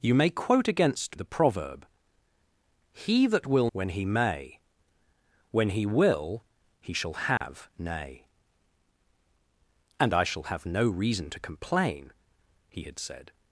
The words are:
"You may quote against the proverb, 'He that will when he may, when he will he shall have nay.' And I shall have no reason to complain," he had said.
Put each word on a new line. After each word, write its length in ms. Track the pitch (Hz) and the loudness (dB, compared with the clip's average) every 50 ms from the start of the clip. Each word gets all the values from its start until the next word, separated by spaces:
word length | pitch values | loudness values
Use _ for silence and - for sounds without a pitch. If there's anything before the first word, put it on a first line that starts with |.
"You 140 | - 117 123 | 4 4 4
may 160 | 135 151 175 | 6 4 4
quote 360 | - - - - 247 262 - | 0 -2 2 4 4 4 4
against 520 | 226 180 - 175 143 - - - - - | 2 2 4 2 2 2 -2 -10 -10 -10
the 120 | - 92 | -12 -12
proverb, 600 | _ - - 160 135 98 85 73 69 67 69 - _ _ _ _ _ _ _ _ _ _ _ _ _ _ _ _ _ _ _ _ _ _ | _ 0 2 2 4 4 0 -8 -8 -10 -14 -18 _ _ _ _ _ _ _ _ _ _ _ _ _ _ _ _ _ _ _ _ _ _
'He 340 | - - - 226 247 262 | -10 -2 0 4 4 4
that 180 | 247 214 180 - | 4 4 0 2
will 240 | 135 135 135 120 117 | 2 2 4 2 2
when 180 | - 95 92 95 | 0 -2 -2 -2
he 160 | 82 101 98 | -2 -2 -2
may, 540 | 95 104 113 120 107 80 71 69 64 - _ _ _ _ _ _ _ _ _ _ _ _ _ _ _ _ _ _ _ | 0 0 2 2 0 0 -4 -8 -14 -18 _ _ _ _ _ _ _ _ _ _ _ _ _ _ _ _ _ _ _
when 200 | - 113 110 104 | 0 0 0 2
he 180 | 95 110 104 | 0 0 0
will 560 | 104 104 135 190 196 110 76 76 80 101 120 _ _ _ _ _ _ _ _ | 0 2 4 4 4 2 0 -2 -8 -8 -10 _ _ _ _ _ _ _ _
he 140 | _ - 85 | _ -8 -6
shall 340 | - - 101 92 - - | -6 -6 -6 -6 -6 -2
have 400 | - 131 - - - 67 - - _ _ - | -2 -2 -2 -2 -8 -14 -18 -20 _ _ -10
nay.' 460 | 85 85 82 78 73 67 65 - _ _ _ _ _ _ _ _ _ _ _ _ _ _ _ _ _ _ _ _ _ _ _ _ _ _ _ _ _ _ _ _ _ _ _ _ | -8 -6 -6 -6 -8 -10 -14 -18 _ _ _ _ _ _ _ _ _ _ _ _ _ _ _ _ _ _ _ _ _ _ _ _ _ _ _ _ _ _ _ _ _ _ _ _
And 140 | 143 117 85 | 0 2 4
I 100 | 87 90 | 2 2
shall 200 | - - - 80 | 0 -4 -8 -6
have 220 | - 87 82 - | -6 -8 -6 -4
no 220 | 85 85 101 120 | -4 0 0 0
reason 440 | 117 95 87 101 117 113 92 78 71 | 0 0 0 0 0 0 -2 -6 -8
to 80 | - - | -10 -12
complain," 720 | - - - - - - 175 180 190 131 76 71 69 - - _ _ _ _ _ _ _ _ _ _ _ | -12 -12 -12 -14 -6 -2 0 0 0 0 -4 -6 -14 -20 -20 _ _ _ _ _ _ _ _ _ _ _
he 140 | _ - - | _ -12 -12
had 160 | - 80 - | -10 -12 -12
said. 320 | - - 67 65 64 - _ _ _ _ | -12 -12 -14 -16 -18 -20 _ _ _ _